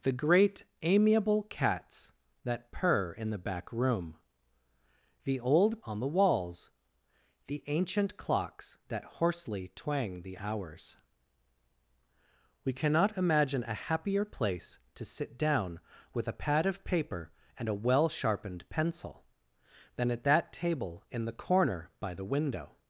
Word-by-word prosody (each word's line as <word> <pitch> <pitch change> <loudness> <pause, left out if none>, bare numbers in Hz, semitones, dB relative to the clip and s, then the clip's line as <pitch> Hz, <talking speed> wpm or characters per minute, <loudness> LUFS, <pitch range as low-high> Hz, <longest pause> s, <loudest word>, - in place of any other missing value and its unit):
The 135 - +3
great 175 +9 +5 0.2
amiable 210 +4 +5
cats 210 - -2 0.3
that 120 0 -4
purr 105 - +2
in 110 +4 -5
the 110 - -2
back 90 -1 -6
room. 115 -9 0 1.1
The 135 -1 0
old 185 - +4
on 105 -1 -5
the 130 - 0
walls. 140 - +2 0.7
The 145 +1 -5
ancient 185 +6 +1
clocks - - -3
that - - -7
hoarsely 165 - -1
twang 120 -12 -3
the 95 0 -11
hours. 105 -6 -6 1.7
We 130 - 0
cannot 155 +10 +3
imagine 150 -7 +3
a 110 -2 -4
happier 195 +5 0
place 105 - -4 0.2
to - - -7
sit - - -4
down 125 - +1 0.3
with - - -3
a - - -5
pad 150 +4 +2
of 195 0 -1
paper 90 - -2 0.2
and 115 - -5
a 105 -2 -1
well 130 +8 +5
sharpened 100 - -3
pencil 165 +2 -3 0.7
than 125 0 +1
at 120 0 -3
that 150 +4 +5
table 135 - -3
in 115 -2 -3
the 115 0 -6
corner 95 - +2
by 90 -2 -5
the 95 - -7
window. 140 +3 -2
135 Hz, 135 wpm, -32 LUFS, 105-170 Hz, 1.7 s, great